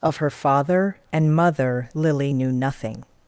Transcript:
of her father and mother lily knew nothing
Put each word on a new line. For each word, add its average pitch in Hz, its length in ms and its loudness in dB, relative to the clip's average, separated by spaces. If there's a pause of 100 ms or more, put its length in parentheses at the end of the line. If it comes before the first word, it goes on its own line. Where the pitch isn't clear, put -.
of 160 140 0
her 147 140 -2
father 170 640 0 (160)
and 156 180 2
mother 135 600 0
lily 143 400 0
knew 131 220 0
nothing 127 500 -4 (240)